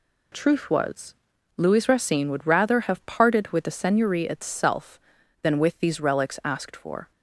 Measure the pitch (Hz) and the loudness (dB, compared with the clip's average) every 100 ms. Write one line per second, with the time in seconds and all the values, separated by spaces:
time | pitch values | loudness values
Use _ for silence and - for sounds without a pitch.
0 | _ _ _ - 285 285 - 147 - - | _ _ _ -2 0 0 0 -2 -2 -10
1 | - _ _ _ _ - 175 214 - 254 | -20 _ _ _ _ -2 2 4 4 0
2 | - 147 143 147 156 170 214 240 - 185 | 0 -2 -2 -4 2 2 4 0 0 -6
3 | - - 233 226 202 165 - - 180 208 | -8 2 4 4 -2 -4 -4 -4 0 2
4 | 220 175 165 - - - 147 - - - | 2 -2 -4 -6 -8 -2 0 0 -8 -20
5 | _ _ _ _ 160 147 160 - 170 156 | _ _ _ _ -2 2 0 0 -4 0
6 | 147 139 135 - 151 135 - - 80 71 | 0 0 -2 -4 -6 -6 -10 -16 -12 -12
7 | - _ | -12 _